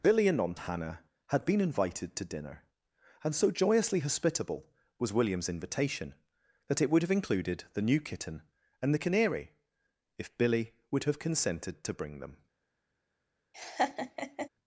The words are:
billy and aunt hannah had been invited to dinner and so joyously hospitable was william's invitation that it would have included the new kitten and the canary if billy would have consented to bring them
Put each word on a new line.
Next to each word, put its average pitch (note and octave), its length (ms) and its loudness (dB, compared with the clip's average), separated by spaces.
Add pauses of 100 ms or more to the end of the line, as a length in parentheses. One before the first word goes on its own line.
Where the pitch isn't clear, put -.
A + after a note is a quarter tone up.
billy G#3+ 260 6
and D#3 140 4
aunt F2 180 -2
hannah E2 440 -4 (300)
had C#3 140 2
been G#3 140 2
invited G2 560 0
to G2 100 -6
dinner D2+ 380 -8 (600)
and D#3 100 0
so G3 160 2
joyously G3+ 480 2
hospitable C#3 720 -2 (260)
was A2 160 -2
william's G2 360 2
invitation F2 680 -4 (540)
that C#3+ 120 0
it C#3 80 4
would D#3+ 140 6
have F3 80 -2
included F#2 640 0
the G#2 100 0
new B2+ 160 4
kitten E2 440 -8 (380)
and C#3+ 140 2
the D3 100 0
canary F3+ 500 0 (680)
if - 180 -12
billy A#2 380 2 (160)
would C#3 140 0
have D3 120 0
consented F#2+ 680 -2
to G#2+ 80 -4
bring D2 260 -8
them C#2 220 -14 (2250)